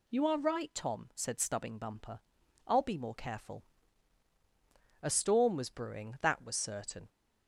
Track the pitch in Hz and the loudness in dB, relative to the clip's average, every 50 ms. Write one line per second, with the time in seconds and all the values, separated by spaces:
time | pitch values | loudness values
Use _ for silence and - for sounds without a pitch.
0 | _ _ 233 254 294 311 311 294 277 311 320 339 320 - _ - - 135 110 - | _ _ 2 4 4 4 4 4 4 2 2 2 -4 -4 _ -4 -2 -2 -4 -4
1 | 113 123 _ - - - 120 - - - - 113 - 117 113 107 117 110 107 107 | -8 -14 _ -4 -4 -4 0 -2 0 0 0 -2 -2 -4 -8 -6 -6 -8 -8 -8
2 | - - 110 107 _ _ _ _ _ _ _ _ _ - 220 262 277 254 202 147 | -10 -10 -10 -12 _ _ _ _ _ _ _ _ _ 4 4 4 4 2 -4 -4
3 | 123 113 113 - - 131 110 107 - - 107 110 - _ _ _ _ _ _ _ | -4 -6 -6 -6 -6 -6 -6 -6 -8 -12 -12 -12 -14 _ _ _ _ _ _ _
4 | _ _ _ _ _ _ _ _ _ _ _ _ _ _ _ _ _ _ _ _ | _ _ _ _ _ _ _ _ _ _ _ _ _ _ _ _ _ _ _ _
5 | - 147 - - - 190 208 233 240 240 196 139 123 - _ - 120 110 110 107 | -2 2 2 2 4 6 6 6 6 6 4 0 -4 -4 _ -8 -8 -6 -6 -8
6 | 107 110 123 - - 160 143 - - 113 107 - - - 104 101 101 - - - | -8 -8 -6 2 2 2 2 2 -4 -6 -4 -4 -2 -2 -4 -6 -8 -8 -12 -12
7 | - - _ _ _ _ _ _ _ | -14 -14 _ _ _ _ _ _ _